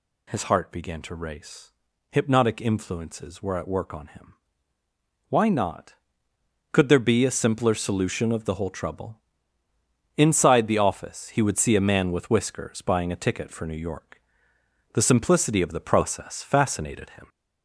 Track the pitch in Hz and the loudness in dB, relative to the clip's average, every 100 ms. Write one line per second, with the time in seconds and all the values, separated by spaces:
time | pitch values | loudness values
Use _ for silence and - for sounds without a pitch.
0 | _ _ - 107 - 92 - 87 - 80 | _ _ -10 -8 2 0 0 -10 -10 -10
1 | - 85 80 73 - - - _ _ _ | -12 -10 -10 -10 -16 -20 -20 _ _ _
2 | _ 143 143 131 113 - 113 107 - 87 | _ -2 4 4 4 0 -2 -2 -2 -8
3 | 80 - 76 - 98 90 82 95 85 80 | -8 -14 -16 -10 -6 -4 -2 -4 -4 -12
4 | 73 - - _ _ _ _ _ _ _ | -14 -20 -20 _ _ _ _ _ _ _
5 | _ _ _ 143 220 156 90 78 - _ | _ _ _ 0 2 0 -2 -6 -20 _
6 | _ _ _ _ _ _ _ - 139 139 | _ _ _ _ _ _ _ 2 6 4
7 | 110 120 131 - 117 110 113 107 - 98 | 6 2 2 0 0 2 0 0 -2 0
8 | 92 - 113 113 110 92 95 - 80 - | -2 -2 -2 -2 -4 -4 -6 -4 -8 -8
9 | 104 110 _ _ _ _ _ _ _ _ | -16 -16 _ _ _ _ _ _ _ _
10 | _ - 156 156 151 123 110 107 101 - | _ 2 4 6 6 6 4 2 2 0
11 | - - - - 104 101 - 104 98 98 | -14 -16 -6 0 0 0 2 4 4 2
12 | 90 87 - 107 - - - - - 90 | 0 -4 0 0 0 -12 -14 -8 -2 -2
13 | 87 87 - - - - 82 78 85 80 | -2 -4 -4 -4 -12 -10 -8 -6 -8 -10
14 | _ - _ _ _ _ _ _ _ - | _ -20 _ _ _ _ _ _ _ -2
15 | - 123 - 175 - 104 82 80 - 92 | 2 2 4 2 2 0 -2 -6 0 2
16 | 80 - - - - 143 135 - 76 64 | 2 -6 -12 -14 0 2 2 -2 -8 -10
17 | - - - _ _ _ | -16 -20 -20 _ _ _